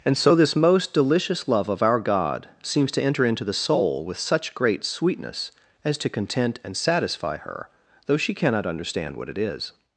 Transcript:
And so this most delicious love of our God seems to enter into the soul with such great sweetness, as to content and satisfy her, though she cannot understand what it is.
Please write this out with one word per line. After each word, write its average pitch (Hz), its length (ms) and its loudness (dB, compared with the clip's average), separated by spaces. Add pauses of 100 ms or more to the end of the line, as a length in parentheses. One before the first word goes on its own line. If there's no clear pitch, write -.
And 135 140 2
so 151 160 6
this 165 220 4
most 175 380 4
delicious 160 540 2
love 104 220 2
of 98 140 0
our 117 160 4
God 90 500 0 (140)
seems 139 300 0
to 127 100 0
enter 139 240 2
into 113 180 0
the 98 100 -4
soul 82 520 0
with 87 120 -8
such - 360 -4
great 113 320 0
sweetness, - 680 -4 (320)
as 147 140 -2
to - 120 -4
content 117 520 -2
and 95 140 -10
satisfy 107 640 -2
her, - 300 -12 (380)
though 147 120 2
she 202 160 -2
cannot 110 320 2
understand 82 500 -4
what 62 140 -8
it - 80 -8
is. 95 340 -6 (240)